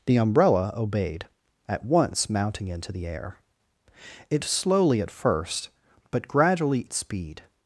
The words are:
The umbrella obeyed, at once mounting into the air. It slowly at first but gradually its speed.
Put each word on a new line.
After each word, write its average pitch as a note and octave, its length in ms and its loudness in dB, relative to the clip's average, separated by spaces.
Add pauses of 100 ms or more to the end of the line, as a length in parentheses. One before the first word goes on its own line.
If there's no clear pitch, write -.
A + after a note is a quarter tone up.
The B2 120 4
umbrella A2 580 4
obeyed, G2+ 500 -4 (420)
at - 180 -6
once D3+ 440 2
mounting G#2 380 -2
into F2 240 -8
the F2+ 160 -8
air. E2 300 -10 (920)
It D3 140 0
slowly F#3 580 2
at F#2+ 100 -4
first - 580 -2 (420)
but A#2+ 160 -4
gradually D3+ 580 2
its - 140 -10
speed. E2 460 -8 (240)